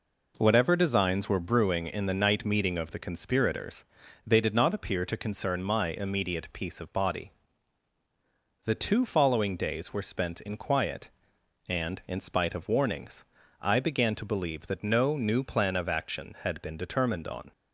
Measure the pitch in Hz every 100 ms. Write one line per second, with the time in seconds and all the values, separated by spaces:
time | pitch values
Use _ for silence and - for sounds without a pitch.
0 | _ _ _ - 110 113 127 175 170 117
1 | 92 95 - 95 87 120 101 85 82 104
2 | 98 95 101 104 107 104 92 87 80 -
3 | - 85 - 127 107 65 50 - - _
4 | - - - 113 110 107 143 208 - 92
5 | 90 117 110 101 98 90 95 110 87 -
6 | 98 98 90 85 - - 92 - 80 95
7 | 95 85 - _ _ _ _ _ _ _
8 | _ _ _ _ _ _ - 110 - 226
9 | 254 160 139 120 101 90 85 73 - 101
10 | - - 87 82 - 104 - 135 90 -
11 | - _ _ _ _ _ - 87 82 95
12 | - 98 - 92 85 87 - 117 135 76
13 | - - - _ _ _ - 113 143 131
14 | 113 107 101 101 87 80 - 95 104 113
15 | 135 151 107 117 135 120 98 92 87 80
16 | - - - - 95 80 80 80 90 -
17 | 127 107 - 58 - _ _